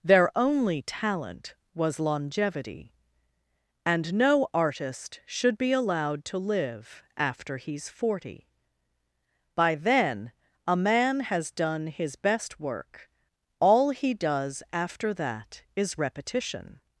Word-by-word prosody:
Their 180 Hz, 0 st, +7 dB
only 240 Hz, -, +2 dB
talent 200 Hz, -1 st, -4 dB, 0.2 s
was 160 Hz, -3 st, -1 dB
longevity, 150 Hz, +2 st, -3 dB, 0.9 s
and 170 Hz, -1 st, +2 dB
no 270 Hz, +4 st, +5 dB
artist 145 Hz, -5 st, -2 dB
should 245 Hz, -3 st, +1 dB
be 255 Hz, 0 st, +1 dB
allowed 160 Hz, -, 0 dB
to 190 Hz, -, -4 dB
live 135 Hz, -, -4 dB
after 140 Hz, -1 st, -2 dB
he's 145 Hz, +2 st, -8 dB
forty; 215 Hz, -6 st, -4 dB, 1.1 s
by 170 Hz, -1 st, +4 dB
then 150 Hz, -, +2 dB, 0.3 s
a 180 Hz, -, +3 dB
man 235 Hz, +8 st, +4 dB
has 185 Hz, -, -2 dB
done 160 Hz, -2 st, -2 dB
his 155 Hz, -2 st, -5 dB
best 210 Hz, -, -1 dB
work, -, -, -9 dB, 0.5 s
all 260 Hz, +6 st, +7 dB
he 260 Hz, -1 st, -1 dB
does 140 Hz, -7 st, -2 dB
after 175 Hz, +5 st, -2 dB
that 120 Hz, -, -7 dB
is 195 Hz, -4 st, -2 dB
repetition. 150 Hz, -, -5 dB
170 Hz, 115 wpm, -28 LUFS, 150-220 Hz, 1.1 s, Their